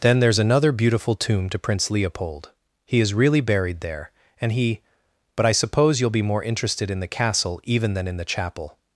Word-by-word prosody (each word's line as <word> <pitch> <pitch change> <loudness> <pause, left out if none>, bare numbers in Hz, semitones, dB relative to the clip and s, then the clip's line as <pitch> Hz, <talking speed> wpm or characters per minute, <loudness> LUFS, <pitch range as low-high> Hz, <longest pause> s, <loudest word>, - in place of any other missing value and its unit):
Then 120 +1 +5
there's 115 -3 +5
another 135 +8 +4
beautiful 115 -2 +1
tomb 95 -2 -1
to - - -5
Prince 100 -3 -1
Leopold. 95 -6 -4 0.4
He 120 - +2
is 105 -3 +2
really 145 +7 +4
buried 95 -8 -1
there, 75 -4 -9 0.3
and 115 -2 -1
he 115 -2 -1 0.5
but 110 - +1
I 115 - +5
suppose 145 +7 +3
you'll 120 - +2
be 110 -1 0
more 105 0 -2
interested 110 -2 -2
in 95 -1 -4
the 90 - -6
castle 95 -5 -1
even 115 -3 0
than 95 -1 -4
in 90 0 -7
the 85 - -8
chapel." 90 0 -6
110 Hz, 200 wpm, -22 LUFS, 95-120 Hz, 0.5 s, Then